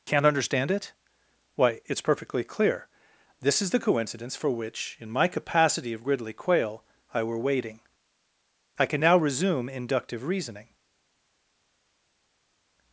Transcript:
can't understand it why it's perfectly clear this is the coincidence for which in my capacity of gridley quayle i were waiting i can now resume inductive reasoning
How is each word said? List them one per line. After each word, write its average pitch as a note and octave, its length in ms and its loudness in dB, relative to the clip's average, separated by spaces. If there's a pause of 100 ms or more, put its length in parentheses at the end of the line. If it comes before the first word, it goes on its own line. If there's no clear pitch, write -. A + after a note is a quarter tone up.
can't D3 200 2
understand C#3+ 460 2
it G3+ 220 -4 (600)
why A#2+ 300 4
it's - 160 -4
perfectly - 420 0
clear C3+ 440 -2 (520)
this C#3 220 2
is F#3+ 100 -2
the B3 80 2
coincidence A#2+ 560 -2
for - 140 -2
which - 500 -6
in A2 120 -12
my C3+ 160 2
capacity D#3 680 0
of A2 100 -8
gridley A#2+ 300 -2
quayle A2+ 500 -2 (300)
i A2+ 100 0
were A#2 160 -2
waiting A#2+ 400 -2 (1000)
i C#3 80 4
can C#3+ 160 -2
now E3 180 6
resume C#3+ 520 0
inductive B2 540 -4
reasoning C3+ 460 -6 (2250)